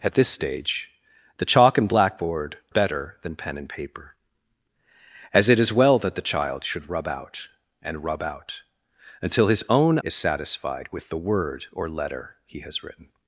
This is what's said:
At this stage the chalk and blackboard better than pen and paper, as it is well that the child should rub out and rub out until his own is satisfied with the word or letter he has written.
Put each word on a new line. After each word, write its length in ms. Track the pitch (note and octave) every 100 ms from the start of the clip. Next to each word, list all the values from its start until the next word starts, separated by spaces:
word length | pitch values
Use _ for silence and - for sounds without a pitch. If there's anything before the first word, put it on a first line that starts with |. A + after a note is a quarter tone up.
At 120 | G2
this 140 | - C3
stage 600 | - C#2+ C2+ C#2+ - - _ _ _ _ -
the 80 |
chalk 320 | - C3+ B2 -
and 100 | G#2
blackboard 680 | A2 F#2+ - E2+ E2 D2 - _
better 480 | G#2+ G2 D2 C#2+ -
than 140 | E2+ D#2+
pen 220 | - D2
and 120 | C#2
paper, 460 | - C#2+ - - _ _ _ _ _ _ _ _ _ _ - -
as 160 | G2+ G2+
it 100 | A#2
is 140 | A2+
well 260 | A2 C3+ B2+
that 160 | F#2+
the 80 | -
child 420 | - D#2+ C#2 C2+
should 260 | - E2+ D#2
rub 180 | E2+ D#2+
out 400 | C2+ B1+ - - _ _ _
and 220 | D#2 D#2
rub 180 | D#2 D#2
out 380 | E2 C2+ - - _ _ _ _ - -
until 260 | F#2 - G#2
his 160 | G#2+ -
own 300 | B2 D#3+ D#3+
is 140 | -
satisfied 720 | - F2+ D2 D2+ - C#2+ C2+ C2+
with 180 | F2 -
the 80 | D#2+
word 500 | F2+ G#2 D#2 C2+ -
or 160 | - E2
letter 480 | D#2 C#2+ C2+ B1 _
he 160 | _ D2
has 220 | - -
written. 260 | D#2 - D2 _